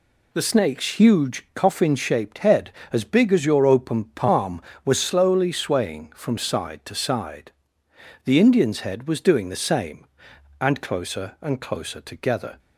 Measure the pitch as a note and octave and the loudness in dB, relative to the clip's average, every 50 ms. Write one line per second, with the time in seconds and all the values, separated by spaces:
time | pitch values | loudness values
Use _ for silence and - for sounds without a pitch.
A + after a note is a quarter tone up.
0 | _ _ _ _ _ _ _ E3+ C#3+ - - A3 G3 D3+ B2+ - - - - - | _ _ _ _ _ _ _ -6 -4 0 0 2 0 0 -2 -4 -8 -10 2 6
1 | G#3 A#3 G#3+ E3 C#3+ C3 B2 - _ _ _ - - F#3+ - - F#3+ D#3 C#3+ B2 | 6 6 6 4 2 -2 -6 -12 _ _ _ 0 0 0 2 2 0 0 0 -2
2 | - - C#3+ A#2 G#2+ - _ - - G#3 F#3+ G#2 F2+ - _ - - - - A#2+ | 0 -2 -2 -2 -2 -6 _ -2 2 2 2 2 0 -8 _ -20 -10 -4 -4 -4
3 | G#2 _ - A#3 B3 F#3+ G3 F3 C#3 D#3 D3+ C#3+ C#3 C#3 C3+ B2+ B2+ - A#2 A2+ | -2 _ 2 2 4 4 2 2 4 2 4 4 6 6 6 4 4 -2 -4 -4
4 | G#2+ - _ - - B2 F#3 C3+ G2+ F#2+ F2+ E2 - - - - _ C3+ C3 - | -4 -6 _ -2 2 2 2 2 0 -2 -8 -10 -12 -18 -20 -6 _ 0 0 0
5 | - - - F3+ F#3 F#3 F#3 F#3 F3+ F3+ D#3 - - - D3 C3+ A2 E2+ D#2 D2+ | 0 -2 0 2 2 2 2 0 0 -2 -4 -6 -4 -2 -2 -2 -2 -4 -8 -14
6 | D#2 - _ - - - A#2 G#2 - - - G#2+ F2 D#2+ D#2 - _ - G#2 - | -16 -18 _ -12 -6 -6 -6 -4 -4 -4 -4 -4 -6 -8 -14 -16 _ -12 -10 -8
7 | - - C3 A#2 F#2 D#2 D2 D#2 - - _ _ _ _ _ _ _ _ _ _ | -4 -4 -4 -4 -6 -10 -14 -18 -20 -20 _ _ _ _ _ _ _ _ _ _
8 | - - - _ _ C3 C3 D3+ G#3 B3+ B3 A#3+ D3+ A2 G#2 - - G2 F#2 A2 | -20 -20 -20 _ _ 2 4 6 6 6 6 4 2 0 -2 -6 -8 -8 -10 -8
9 | C3 D3+ D#3+ - _ F#3+ E3 A#2 F#2+ F2+ F#2 - - - F3+ C3 F#2 D#2 C#2+ - | -6 -6 -6 0 _ 2 2 2 -2 -6 -8 -8 -4 -2 -2 -2 -2 -8 -12 -18
10 | - _ _ _ - - - - _ _ _ _ B2+ C#3 C#3+ - - - G#2 F2+ | -20 _ _ _ -20 -20 -20 -20 _ _ _ _ -2 -2 -2 -2 -4 -6 -6 -6
11 | F2 - - G#2 F#2+ G#2+ - _ - D3+ C3+ B2+ - - - E2+ E2 - - - | -6 -8 -8 -10 -10 -12 -14 _ -6 -6 -6 -6 -6 -8 -8 -8 -8 -12 -14 -14
12 | - - - - - C3 A#2+ G2+ - - - _ _ _ _ | -16 -18 -18 -6 -4 -4 -4 -4 -6 -12 -16 _ _ _ _